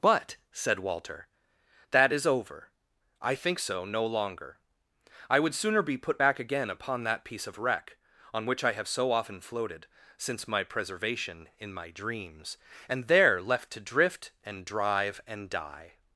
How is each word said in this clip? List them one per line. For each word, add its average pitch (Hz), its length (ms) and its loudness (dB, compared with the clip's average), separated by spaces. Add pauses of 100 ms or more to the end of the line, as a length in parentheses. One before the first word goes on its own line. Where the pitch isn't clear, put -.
"But," - 360 4 (140)
said 104 280 -2
Walter, 90 480 -6 (640)
"that 131 200 8
is 143 140 0
over. 120 460 0 (500)
I 131 140 0
think 175 240 -2
so, 92 260 -4
no 107 180 0
longer. 104 540 -2 (720)
I 135 100 6
would 156 140 4
sooner 214 300 2
be 151 120 0
put 139 220 -2
back 135 240 4
again 131 300 -2
upon 120 340 -4
that 113 220 -2
piece - 220 -10
of 104 120 -12
wreck, 113 380 -2 (360)
on 110 120 -2
which 123 180 0
I 123 80 4
have 104 160 -4
so 127 240 0
often 107 300 -2
floated, 104 460 -6 (300)
since - 300 -6
my 104 160 2
preservation, 95 960 -4
in 104 160 -10
my 85 160 -10
dreams, 90 680 -10 (280)
and 127 200 -4
there 151 340 6
left 117 300 0
to - 80 -12
drift, 143 540 0 (100)
and 95 240 -10
drive, 101 580 0
and 104 240 -10
die!" 78 440 -8 (220)